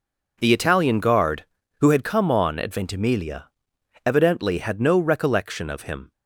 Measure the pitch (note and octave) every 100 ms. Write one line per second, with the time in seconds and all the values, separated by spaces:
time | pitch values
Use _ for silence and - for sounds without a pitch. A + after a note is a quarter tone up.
0 | _ _ _ _ A#2 A#2 D#3 F#3 D3+ A2
1 | A#2 A#2 D#2+ D2+ - _ _ _ D3 D3
2 | - A3 F3+ A#2 E2+ D#2 - G2+ F#2+ F#2
3 | A2+ A#2+ D#2+ C#2 - _ _ _ _ _
4 | B2 C3+ E3 F3 G2+ E2+ A2 G#2 C3 F#3
5 | D#3+ D3+ D3+ A2 - - D#2 D2 - C#2+
6 | C2+ _